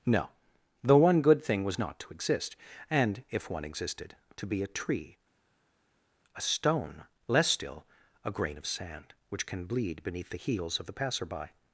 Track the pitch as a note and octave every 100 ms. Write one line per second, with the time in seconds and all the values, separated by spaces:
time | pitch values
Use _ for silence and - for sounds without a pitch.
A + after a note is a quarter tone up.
0 | - G#2+ - _ _ _ _ _ B2 C#3+
1 | E3+ F3 D3 D3 - G2+ G2 F#2 F2 -
2 | - E2 - - - - - - - D#3
3 | A#2 G2+ - A2+ - E2+ D2+ D2+ F2 -
4 | - - _ - G2+ G2 G2 - - A#2
5 | D2+ - _ _ _ _ _ _ _ _
6 | _ _ _ - - - D3 D#3+ D#2 D#2
7 | - _ - B2+ B2 - C#2 D2 - _
8 | _ _ A2 G#2 D#2+ D2 - - F2+ D#2
9 | - - _ G2+ - F#2+ F2 B2 G2+ D#2
10 | - F2 - F2 - G#2+ E2 - F2+ -
11 | C3+ - E2+ E2 D#2 _ _